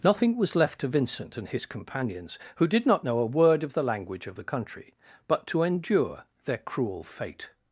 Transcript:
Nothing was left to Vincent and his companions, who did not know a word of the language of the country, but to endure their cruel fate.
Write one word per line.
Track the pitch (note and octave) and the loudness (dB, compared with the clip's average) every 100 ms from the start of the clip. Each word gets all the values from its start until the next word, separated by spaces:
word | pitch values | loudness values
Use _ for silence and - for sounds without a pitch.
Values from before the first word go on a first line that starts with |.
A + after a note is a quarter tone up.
Nothing | F3+ G#3+ A#3 | 4 4 2
was | A#3+ G3+ | 2 0
left | F3 D#3 - | 2 2 0
to | C3+ | 0
Vincent | C#3+ B2 - - - | 0 0 -4 -10 -10
and | G2 | -6
his | - | -8
companions, | - - - C3 B2 F2+ E2+ - - | -6 -12 -8 -6 -4 -6 -12 -16 -18
who | - D#3+ | 0 2
did | A3+ | 4
not | B3 G3 | 4 2
know | C3+ A#2 | 2 0
a | |
word | A#2 C#3+ E3 D#3 | 0 4 6 6
of | D3+ | 2
the | E3 | -2
language | C3 G#2+ F#2 F#2+ - | 0 -2 -4 -10 -10
of | |
the | F#2+ | -12
country, | - B2 A2 - - _ _ - - | -6 -6 -6 -12 -18 _ _ -20 -2
but | D#3 - | -2 0
to | E3 | 0
endure | E3+ F3 E3 G3 G#2 C#2+ - _ | 2 0 2 2 2 -4 -16 _
their | - A#2+ | -6 -6
cruel | - - A2+ F2+ | -6 -4 -4 -4
fate. | D#2+ - G2+ - - _ _ | -12 -10 -10 -10 -16 _ _